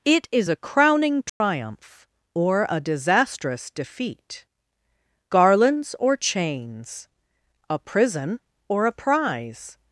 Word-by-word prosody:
It 315 +3 +4
is 230 -8 +1
a 165 - 0
crowning 290 - +3
triumph 155 - -6 0.3
or 185 +5 +1
a 165 - -2
disastrous 155 - 0
defeat, 250 - -10 0.8
garlands 225 +11 +4
or 265 +3 +2
chains, 130 - -5 0.6
a 155 -1 -3
prison 205 - -1 0.3
or 205 +2 0
a 235 - +1
prize. 230 - -3
200 Hz, 105 wpm, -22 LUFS, -, 0.8 s, It